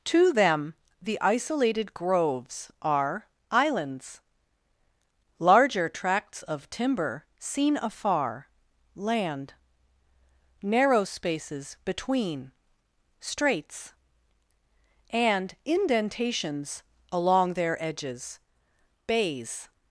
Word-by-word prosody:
To 350 +2 +6
them 160 - +4 0.3
the 210 +3 -5
isolated 225 -1 +1
groves 165 -8 -1
are 145 +6 0 0.2
"islands;" 225 - 0 1.2
larger 185 0 +6
tracts 190 +4 -2
of 155 -1 -8
timber, 255 +3 -2
seen 290 +1 0
afar, 230 -5 -2 0.5
"land;" 185 -11 -3 1.1
narrow 235 +2 +5
spaces 155 -6 -6
between, 185 - -3 0.7
"straits;" 280 - -2 1.2
and 210 -5 +1
indentations 225 - -1 0.3
along 180 +1 +3
their 170 -2 -1
edges 150 -6 -7 0.7
"bays." 165 - -2
190 Hz, 70 wpm, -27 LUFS, 155-235 Hz, 1.2 s, To